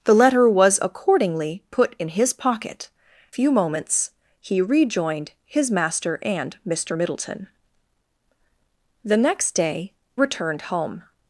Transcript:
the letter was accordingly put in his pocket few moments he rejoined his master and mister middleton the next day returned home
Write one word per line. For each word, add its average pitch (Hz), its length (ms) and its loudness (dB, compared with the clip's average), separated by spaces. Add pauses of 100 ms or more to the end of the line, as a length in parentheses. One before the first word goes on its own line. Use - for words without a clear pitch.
the 220 100 8
letter 247 340 6
was 190 320 4
accordingly 180 880 0
put - 300 0
in 160 100 -4
his 202 240 0
pocket - 560 -6 (440)
few 269 180 0
moments 160 600 -2 (300)
he 190 200 -2
rejoined 185 720 0 (120)
his 277 260 -2
master 165 500 -2
and 170 420 -6
mister 165 320 -6
middleton 170 560 -6 (1600)
the 214 140 2
next 277 360 0
day 165 380 -2 (240)
returned 165 480 -2
home 170 400 -6 (260)